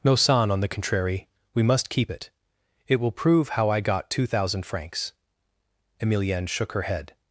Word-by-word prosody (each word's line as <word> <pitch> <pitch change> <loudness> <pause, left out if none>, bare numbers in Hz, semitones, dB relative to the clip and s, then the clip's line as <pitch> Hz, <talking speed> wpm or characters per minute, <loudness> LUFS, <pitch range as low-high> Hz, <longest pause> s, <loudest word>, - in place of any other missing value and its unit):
No; 135 -2 +6
son 125 -3 +5
on 100 -1 +1
the 100 - +1
contrary, 95 -2 -2 0.3
we 115 - +3
must 125 +2 +3
keep 125 -4 0
it. - - -10 0.6
It 130 -1 +4
will 120 0 0
prove 165 +4 +3
how 110 -2 +1
I 105 0 +2
got 95 -2 -2
two 130 -2 0
thousand 95 -3 -1
francs." 85 -4 -5 0.9
Emilienne 95 -4 0
shook - - -3
her - - -2
head. - - -5
105 Hz, 180 wpm, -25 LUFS, 95-125 Hz, 0.9 s, No